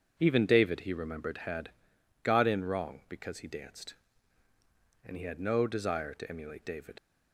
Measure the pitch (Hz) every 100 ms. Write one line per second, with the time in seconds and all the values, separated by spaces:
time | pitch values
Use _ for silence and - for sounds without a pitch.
0 | _ _ 165 131 104 117 98 85 95 85
1 | 80 78 80 73 - 82 80 _ _ _
2 | _ _ - 113 117 101 92 95 82 67
3 | _ 87 - 85 82 76 69 - - -
4 | _ _ _ _ _ _ _ _ _ _
5 | - 90 90 80 98 117 120 110 98 82
6 | 76 73 - 82 76 76 - 80 - -
7 | _ _ _